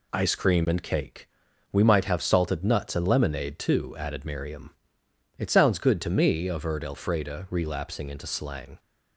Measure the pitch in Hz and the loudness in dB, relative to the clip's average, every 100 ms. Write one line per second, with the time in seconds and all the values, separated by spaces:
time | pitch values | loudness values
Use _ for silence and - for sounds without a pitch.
0 | _ - 95 - 98 87 82 87 - 78 | _ -2 -2 2 4 4 4 0 0 -4
1 | 71 - - _ _ _ _ 98 113 101 | -4 -16 -20 _ _ _ _ 4 6 6
2 | 98 90 - 95 90 87 98 117 - 87 | 4 -2 4 2 4 0 2 0 0 -2
3 | 87 127 95 73 71 73 - 139 73 78 | 2 4 2 0 -6 -4 -2 0 -2 -8
4 | 76 71 71 71 71 73 71 _ _ _ | -8 -6 -6 -6 -8 -10 -14 _ _ _
5 | _ _ _ - 110 196 143 98 135 92 | _ _ _ -10 2 4 4 4 2 0
6 | 92 98 165 82 92 85 82 78 73 71 | 0 2 2 0 -2 -4 -4 -4 -6 -6
7 | - 82 71 73 92 90 78 73 71 - | -4 -2 -4 -8 -4 -2 -2 -4 -6 -8
8 | 71 71 - - 73 69 62 67 _ _ | -8 -8 -8 -8 -6 -8 -12 -18 _ _
9 | _ | _